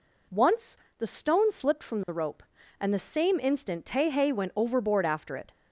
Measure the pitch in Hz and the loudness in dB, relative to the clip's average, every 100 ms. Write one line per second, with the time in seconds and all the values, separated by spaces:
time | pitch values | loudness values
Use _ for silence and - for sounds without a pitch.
0 | _ _ _ 185 277 466 - - _ _ | _ _ _ 4 4 4 -2 -10 _ _
1 | 220 - - 349 440 - 262 294 - 220 | -8 -4 0 4 2 2 0 0 -4 -6
2 | 185 165 156 - _ _ - _ 196 196 | -4 -4 -4 -6 _ _ -20 _ 0 0
3 | - 302 349 381 269 277 - 170 - 254 | -2 0 2 2 0 -2 -4 -8 -4 0
4 | 320 277 285 226 185 - 233 254 208 208 | 0 2 0 0 -2 -2 0 0 2 2
5 | 170 156 - 131 - _ _ | 2 -2 -4 -10 -10 _ _